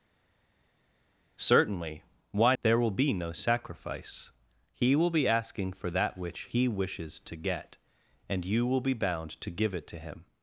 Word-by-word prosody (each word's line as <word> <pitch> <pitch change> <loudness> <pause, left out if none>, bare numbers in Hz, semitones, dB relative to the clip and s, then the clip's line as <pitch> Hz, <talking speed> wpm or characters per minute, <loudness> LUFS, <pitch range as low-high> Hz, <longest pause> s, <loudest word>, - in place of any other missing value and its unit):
"Certainly. 85 -6 +5 0.3
Why? 115 +5 +5
There 115 +1 +4
will 115 -3 +2
be 135 +7 +2
no 85 -3 -4
sacrifice. 120 +7 -3 0.4
He 130 +3 +3
will 170 +3 +3
be 155 -5 +2
asking 110 -5 0
for 90 -1 -6
that 90 +2 0
which 90 -2 -7
he 125 +1 +1
wishes 95 -6 -4
to 85 - -5
get; 80 - -5 0.5
and 90 -3 -2
you 115 +5 +1
will 130 +1 +2
be 130 +1 0
bound 85 -8 -3
to - - -5
give 105 +2 -1
it 90 - -6
to 85 - -9
him." 80 -2 -12
100 Hz, 160 wpm, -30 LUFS, 85-120 Hz, 0.5 s, Certainly